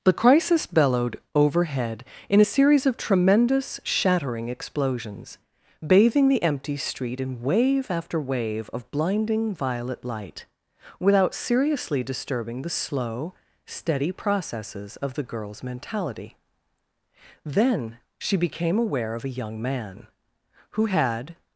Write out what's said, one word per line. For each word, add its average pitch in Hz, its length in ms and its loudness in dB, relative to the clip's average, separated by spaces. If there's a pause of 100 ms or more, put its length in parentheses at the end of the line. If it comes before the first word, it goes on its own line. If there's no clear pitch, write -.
The 185 100 6
crisis 311 520 4
bellowed 127 540 2 (160)
overhead 143 680 2 (240)
in 202 140 6
a 208 140 6
series 285 340 4
of 254 100 0
tremendous, 220 880 2
shattering 139 640 0
explosions, 120 920 -4 (480)
bathing 226 420 6
the 269 140 4
empty 147 340 -2
street 123 420 -6
in 131 220 -4
wave 254 500 0
after 165 300 -2
wave 117 540 -2
of 120 160 -8
blinding 214 640 0
violet 123 500 -4
light, 107 400 -8 (540)
without 190 340 4
seriously 247 680 0
disturbing 120 580 -6
the 160 80 -8
slow, 127 640 -4 (320)
steady 151 480 -2
processes 110 840 -4
of 135 180 -6
the 143 80 -4
girl's 107 400 -8
mentality. 123 760 -6 (1040)
Then 151 540 -2 (220)
she - 180 -2
became 170 400 -2
aware 135 380 -2
of 117 100 -6
a 127 140 -6
young 110 240 -6
man 117 460 -6 (640)
who 220 120 0
had 147 520 -2 (180)